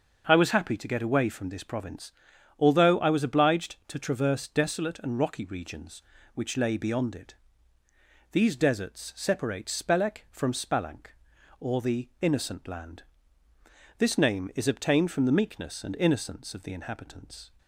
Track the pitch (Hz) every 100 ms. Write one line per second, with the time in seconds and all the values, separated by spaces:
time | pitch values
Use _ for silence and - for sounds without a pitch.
0 | _ _ - 165 170 214 - 107 110 120
1 | 113 139 120 - 95 95 - 113 90 87
2 | - _ _ _ _ _ 147 147 175 180
3 | 156 156 139 147 151 170 - - - 147
4 | - 123 139 135 - - 151 - 160 -
5 | 135 120 151 - 92 92 85 78 85 -
6 | _ - - - 113 131 120 110 107 117
7 | 123 90 87 - _ _ _ _ _ _
8 | _ _ _ 175 220 135 151 110 95 -
9 | - - - 190 123 95 - - - 175
10 | 208 - _ - 131 123 - 131 82 76
11 | - _ _ _ _ - 127 127 123 120
12 | 131 _ 175 135 - 87 - 87 82 87
13 | - _ _ _ _ _ _ _ - _
14 | 226 - 135 98 92 - 117 120 - 147
15 | 175 - 127 160 214 - 78 - 92 -
16 | 170 131 - 85 - 95 - 90 - 113
17 | - 92 - - - _